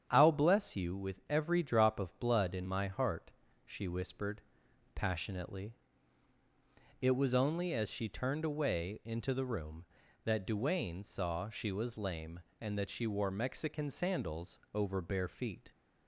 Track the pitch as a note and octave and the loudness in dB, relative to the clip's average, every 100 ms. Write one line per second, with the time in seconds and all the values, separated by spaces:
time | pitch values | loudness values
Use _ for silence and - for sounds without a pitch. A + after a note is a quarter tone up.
0 | _ C3 D#3 C#3+ D#3 G3+ - G2+ F2 F#2+ | _ 6 6 6 4 4 2 -2 -2 -2
1 | F#2+ F#2 - D3+ D#3 F3 D3 A#2 A2 - | -4 -6 -2 -2 2 0 4 6 6 4
2 | F#2 - A#2+ A#2 F#2 F#2 F#2 F#2+ G2 F#2+ | -6 -2 2 2 2 -2 -2 0 -2 0
3 | B2 E2 - - _ _ - - F#2+ F2 | -2 -2 -8 -20 _ _ -18 -6 -2 -2
4 | F2+ - G#2 G#2+ - _ _ _ _ - | -4 -4 -6 -6 -14 _ _ _ _ -2
5 | G2 F2+ - F#2 E2+ F#2+ G#2 - _ _ | -2 -2 -4 -6 -6 -6 -8 -12 _ _
6 | _ _ _ _ _ _ _ - - - | _ _ _ _ _ _ _ -20 -20 -2
7 | B2+ C3 C3+ B2+ C#3 E3 F3+ C3 G#2+ - | 2 2 4 4 2 0 -2 0 -2 -2
8 | A2 - B2+ D3 D#3 D3 C#3 F2 E2+ G#2+ | -4 -2 -2 0 -2 0 0 2 -2 -6
9 | A#2 A2+ A#2+ B2+ C3 G2+ D2+ D#2+ - - | -4 -2 0 -2 0 -2 -4 -10 -14 -20
10 | - _ - A2 F#2+ G#2 C3 F3+ G2+ F2 | -20 _ -2 0 0 0 0 0 -2 -6
11 | G#2 - F2 E2+ G#2 - G#2+ F#2+ A#2+ A2+ | -8 -2 0 0 -2 -4 -2 0 -2 -2
12 | G2 E2 D#2+ F2 - _ A2 G#2 G2 - | -2 -2 -6 -10 -14 _ -4 -2 -2 -2
13 | A2+ G2+ G2 G2 B2+ - D3+ - D3 - | 0 2 0 0 -2 -2 -4 -4 -4 -2
14 | F3+ F3 F2 D#2 F2 - _ G#2+ G2+ F#2+ | -2 0 -2 -4 -6 -12 _ -2 0 0
15 | E2+ G2 F2+ - A#2+ F#2 - _ _ _ | 0 -2 -2 -4 -6 -6 -16 _ _ _